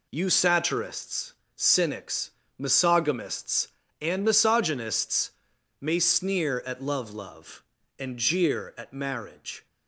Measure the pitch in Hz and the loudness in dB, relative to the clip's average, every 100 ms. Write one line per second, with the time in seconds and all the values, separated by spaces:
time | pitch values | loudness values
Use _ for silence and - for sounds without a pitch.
0 | _ 143 185 - 180 175 - 131 95 - | _ -2 2 4 4 4 2 -2 -4 -8
1 | - - - _ _ - - - 165 110 | -8 -8 -8 _ _ -2 2 2 2 -2
2 | - - - _ _ - 135 - 175 170 | -6 -8 -8 _ _ -6 0 4 6 6
3 | 151 123 98 - - - - _ _ _ | 4 -2 -4 -8 -4 -4 -4 _ _ _
4 | 156 190 208 208 220 233 165 135 113 - | -4 0 4 4 4 4 2 -2 -2 -2
5 | - - - _ _ _ _ _ 143 170 | 0 -2 -2 _ _ _ _ _ -2 0
6 | 165 - 190 190 151 123 127 127 135 143 | 2 0 0 0 0 -2 -4 -6 -2 -2
7 | 110 104 95 80 82 - _ _ _ _ | -2 -8 -10 -12 -18 -20 _ _ _ _
8 | 131 120 - 180 165 117 92 - 117 139 | -8 -2 0 2 2 0 -6 -12 -12 -6
9 | 139 123 98 - - - _ _ | -4 -4 -8 -12 -14 -14 _ _